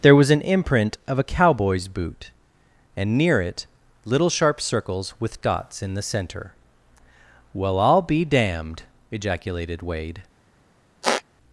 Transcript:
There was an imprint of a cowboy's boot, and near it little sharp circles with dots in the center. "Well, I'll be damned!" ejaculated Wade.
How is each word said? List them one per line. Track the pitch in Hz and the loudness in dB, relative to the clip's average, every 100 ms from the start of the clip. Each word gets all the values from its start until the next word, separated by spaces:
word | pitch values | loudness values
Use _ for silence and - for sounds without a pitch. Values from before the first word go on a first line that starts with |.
There | 147 | 10
was | 143 139 | 8 8
an | 147 | 4
imprint | - 190 - 127 107 - - | 2 0 2 0 0 -4 -6
of | 135 | -4
a | |
cowboy's | - - 175 123 98 92 95 | -4 2 4 4 0 0 -4
boot, | 95 85 - - _ _ _ _ _ _ - | -8 -8 -8 -20 _ _ _ _ _ _ -6
and | 101 120 | -2 2
near | 170 127 | 2 2
it | 87 - - _ _ _ | 0 -8 -16 _ _ _
little | 107 135 170 | -4 0 0
sharp | - 156 147 | 2 0 0
circles | - 113 - 95 95 - | -4 -4 -4 -8 -8 -8
with | 113 - | -8 -4
dots | 113 87 - - | -4 -4 -6 -12
in | 98 | -8
the | 95 | -8
center. | - 107 92 92 92 _ _ _ _ _ _ _ _ - _ | -6 -6 -6 -12 -14 _ _ _ _ _ _ _ _ -20 _
"Well, | 98 95 95 | -6 -2 2
I'll | 110 175 | 4 4
be | 170 156 | 2 -2
damned!" | 165 139 104 82 80 82 - _ _ | 2 0 0 -4 -8 -12 -18 _ _
ejaculated | 107 98 87 - 87 82 85 | -6 -4 -4 -6 -6 -6 -8
Wade. | 87 82 80 85 - _ _ _ _ _ _ _ - 277 _ _ _ | -8 -8 -8 -12 -20 _ _ _ _ _ _ _ -2 -2 _ _ _